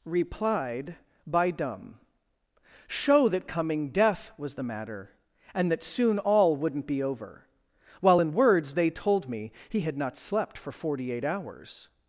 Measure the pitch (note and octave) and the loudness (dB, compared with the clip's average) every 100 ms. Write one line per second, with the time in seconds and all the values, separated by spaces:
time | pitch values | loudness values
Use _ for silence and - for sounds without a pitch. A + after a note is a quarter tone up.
0 | E3 F3 F3 - A3 G3+ C3 A#2+ C#3+ E3 | 0 -2 -2 -2 -2 0 -2 -6 -8 -14
1 | _ _ - E3+ F3+ D#3+ C#3+ F#2+ G2 - | _ _ -2 0 0 0 -6 -6 -14 -20
2 | _ _ _ _ _ _ _ - - - | _ _ _ _ _ _ _ -20 -10 -4
3 | - C#4+ A#3+ F#3 - E3+ D#3+ D#3 D3 D3+ | 4 6 6 0 -4 -4 -2 -2 -2 2
4 | A3 F3+ - - C#3+ - B2 A2 A2 G#2 | 2 0 -10 -10 -10 -6 -6 -6 -8 -12
5 | F#2 _ _ _ - F#3+ F3+ D#3+ - - | -14 _ _ _ -10 -2 0 0 -2 0
6 | A#3+ G#3 G3+ G#3+ F3+ C#3+ D#3 C#3+ C#3 C#3 | 2 2 2 6 6 4 0 -2 -4 -2
7 | C3+ B2 G2 E2+ _ _ _ _ _ - | -2 -4 -10 -16 _ _ _ _ _ 2
8 | F#3+ F3 E3 D#3+ C4 F#3 C#3 C#3+ E3 D#3+ | 6 6 4 4 4 4 2 0 0 0
9 | G#3 G3+ C3+ A2+ G#2+ - - A3 D#3+ C#3 | 0 0 0 -8 -8 -14 -4 -2 -2 -4
10 | C3+ - - G#3 E3 - - - D#3+ C#3 | -6 -6 -4 -4 -4 -10 -14 -6 -4 -4
11 | B2 A#2+ C#3 G3 C3+ C#2 - - - _ | -4 -4 -4 -4 -8 -14 -16 -18 -20 _